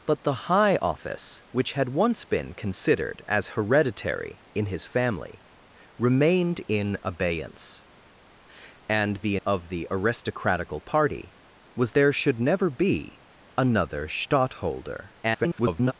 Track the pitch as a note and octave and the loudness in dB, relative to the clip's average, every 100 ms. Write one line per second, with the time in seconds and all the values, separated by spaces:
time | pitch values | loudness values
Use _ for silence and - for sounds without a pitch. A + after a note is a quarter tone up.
0 | - D3+ D3+ B2+ - F#3 G#3+ F3+ F2 D2+ | 0 0 0 -4 0 4 4 4 0 -2
1 | - - - - - A#2+ B2+ D3 B2+ C#3 | -6 -6 -4 -6 -4 -2 -2 0 -2 2
2 | A3+ A3+ - F#2 C2 - G2+ F#2 - C3 | 2 2 0 -2 -2 -6 -2 0 2 2
3 | B1 - - G#2 - - G#2 C3+ C#3+ - | 0 -8 -2 -2 0 -2 2 2 2 -2
4 | F#2 G1+ G1+ - - G2 G2+ F2 - B2 | -4 -4 -6 -12 -8 -4 -4 -4 -4 -2
5 | B2 F2+ - - - - - - - - | 0 -2 -8 -16 -20 -20 -20 -20 -20 -2
6 | A#2+ C3 D3+ F3+ F3 F3 - G#2 G2+ G2+ | 2 4 4 4 2 -2 -2 0 0 -2
7 | F#2+ F2 F2+ E2 C#2 - - - - - | -4 -2 -2 -2 -6 -6 -6 -6 -12 -20
8 | - - - - - - - - - G#2+ | -20 -20 -20 -20 -20 -20 -20 -16 -2 0
9 | G#2 F#2+ G#2+ F#2+ - G2 F2 F2+ D2+ F#2+ | 0 -2 -2 -2 0 -2 -2 -8 -4 0
10 | G#2+ A#2 - - G#2+ F2 E2+ D2+ - D3+ | 0 0 -4 -2 -2 0 -2 -8 -2 0
11 | D3 C#2+ - - - - - - A#2+ D3 | 2 -2 -10 -20 -20 -20 -14 -2 2 6
12 | C#3+ C#3 D3+ A#2 B2+ F#3 F#3 B2 F#3+ F#2 | 4 4 0 2 0 2 0 2 0 0
13 | - - - - - - C3 A2 E2 D2 | -4 -18 -20 -20 -8 0 2 2 2 -4
14 | D#2 - - C#3+ B2+ - F2+ C2 C#2+ G1+ | -6 -6 0 2 2 -2 -4 -4 -8 -10
15 | - - A2+ A2+ F3 - F#2 E2+ B2 | -12 -6 -4 0 0 2 0 2 0